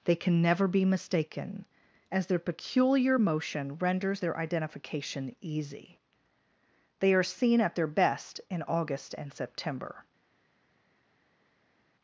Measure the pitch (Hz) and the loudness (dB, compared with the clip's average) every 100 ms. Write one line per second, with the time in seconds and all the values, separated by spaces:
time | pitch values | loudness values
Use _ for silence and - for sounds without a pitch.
0 | - 170 185 170 170 175 196 190 190 185 | 2 2 4 4 4 4 4 4 4 2
1 | - 170 156 - - - - _ _ _ | 0 -2 -2 -6 -8 -10 -14 _ _ _
2 | _ 190 175 180 185 160 - 254 254 269 | _ -4 0 -2 -2 -8 -4 2 4 4
3 | 254 262 196 156 - 151 139 151 180 185 | 2 2 2 0 -2 -6 -6 -2 -2 0
4 | 190 196 170 - 165 170 156 - - 151 | -2 -2 -2 -2 -2 -2 -4 -8 -8 -8
5 | - 139 135 - 170 151 143 - - - | -6 -6 -8 -8 -6 -4 -6 -12 -18 -20
6 | _ _ _ _ _ _ _ _ _ _ | _ _ _ _ _ _ _ _ _ _
7 | 190 190 175 - 240 233 185 - 156 156 | 4 4 2 0 2 4 2 0 0 2
8 | 170 - - - - 175 - 165 151 139 | 2 2 -8 -18 -8 -6 -2 -2 -2 -6
9 | - - 143 - 131 - 156 135 - - | -8 -12 -12 -8 -8 -6 -6 -6 -10 -12
10 | _ _ _ _ _ _ _ _ _ _ | _ _ _ _ _ _ _ _ _ _
11 | _ _ _ _ _ _ _ _ _ _ | _ _ _ _ _ _ _ _ _ _